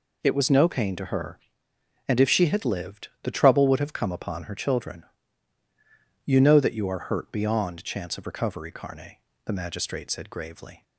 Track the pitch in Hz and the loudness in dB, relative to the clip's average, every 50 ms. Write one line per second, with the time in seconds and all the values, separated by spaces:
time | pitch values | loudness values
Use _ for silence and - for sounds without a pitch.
0 | _ _ _ _ - 131 127 139 135 - 139 135 156 175 - 135 110 98 92 90 | _ _ _ _ 0 0 2 2 2 4 4 4 4 4 2 -2 -2 -2 -2 -6
1 | 95 - - 87 80 80 80 _ _ _ _ _ _ _ _ _ _ _ _ _ | -6 -4 -4 -4 -4 -6 -10 _ _ _ _ _ _ _ _ _ _ _ _ _
2 | _ - 127 117 135 - - - 175 151 165 208 - 127 98 87 87 98 101 _ | _ -2 4 4 4 4 4 2 2 2 2 -2 -2 -2 -2 -2 -4 -8 -10 _
3 | - - _ _ - 123 - - - 139 123 143 139 135 135 131 143 147 _ - | -20 -20 _ _ -10 -8 0 6 6 6 8 8 4 4 4 0 0 -6 _ -4
4 | 117 95 90 85 - - 82 85 82 - 104 - - 143 131 123 - - 92 85 | -4 -4 -4 -6 -6 -8 -8 -8 -8 -10 -10 -6 -2 0 0 0 -2 -6 -14 -14
5 | - _ _ _ _ _ _ _ _ _ _ _ _ _ _ _ _ _ _ _ | -16 _ _ _ _ _ _ _ _ _ _ _ _ _ _ _ _ _ _ _
6 | _ _ _ _ _ - 135 131 135 143 151 151 135 120 - 110 101 92 92 90 | _ _ _ _ _ 2 4 6 8 8 8 6 6 4 -2 -2 -2 -2 -4 -4
7 | - - 113 87 - _ - 104 104 107 113 110 101 87 87 87 - - - 101 | -4 -4 -4 -4 -4 _ -4 -4 -2 0 0 0 -2 -4 -6 -10 -10 -8 -8 -8
8 | 87 87 - - 92 98 - - 120 107 - 85 78 82 - - - - - 78 | -8 -8 -10 -8 -8 -10 -4 -4 -4 -4 -4 -6 -12 -12 -12 -12 -12 -12 -12 -14
9 | 85 85 - _ _ _ _ _ _ - 104 92 87 87 - 87 - - - 80 | -16 -18 -20 _ _ _ _ _ _ -6 -4 -4 -4 -6 -6 -6 -6 -6 -6 -10
10 | 73 - - - 85 - - 87 80 80 82 - - 90 87 _ _ _ _ | -8 -8 -8 -10 -10 -10 -10 -10 -10 -10 -12 -16 -16 -18 -18 _ _ _ _